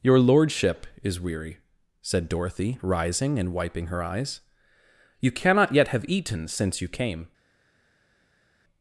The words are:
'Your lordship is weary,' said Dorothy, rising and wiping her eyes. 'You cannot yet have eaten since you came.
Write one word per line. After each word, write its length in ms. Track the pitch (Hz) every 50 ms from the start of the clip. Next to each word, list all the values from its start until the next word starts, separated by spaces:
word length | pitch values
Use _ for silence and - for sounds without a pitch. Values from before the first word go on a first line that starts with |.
| -
'Your 160 | 131 131 131
lordship 680 | 127 123 131 151 156 147 - - - 92 85 - - - - - -
is 160 | 101 90 90
weary,' 380 | 90 90 82 78 78 80 85 _ _ _ _ _ _ _ _ _
said 280 | _ - - 92 85 78
Dorothy, 480 | 87 85 87 90 - - 98 110 127 -
rising 560 | - 92 92 85 82 87 87 - 135 139 147 120
and 140 | 92 90 87
wiping 340 | 90 87 85 - 85 85
her 140 | 82 90 87 85
eyes. 380 | 85 92 107 139 - - - _ _ _ _ _ _ _ _ _ _ _ _ _ _ _ _
'You 120 | - 127
cannot 420 | - - - 185 190 208 196 - 135
yet 160 | 143 139 -
have 160 | - 113 -
eaten 400 | - 180 196 160 - 110 82 80
since 340 | 78 - - 110 95 - -
you 60 | 92
came. 400 | 87 - - 127 117 85 80 82 - _ _ _ _ _ _ _ _ _ _ _ _ _ _ _ _ _ _ _ _ _ _ _ _ _ _ _ _ _ _